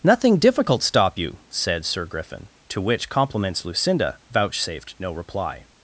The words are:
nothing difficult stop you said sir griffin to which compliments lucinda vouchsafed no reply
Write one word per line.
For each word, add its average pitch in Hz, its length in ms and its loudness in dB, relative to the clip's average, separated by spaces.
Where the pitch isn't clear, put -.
nothing 226 340 6
difficult 214 440 4
stop 98 380 2
you 78 220 -6
said 85 340 -2
sir 87 220 -4
griffin 82 420 -10
to - 100 -4
which 110 300 -2
compliments 107 560 -2
lucinda 92 520 -2
vouchsafed 95 680 -2
no 92 140 -6
reply 82 540 -6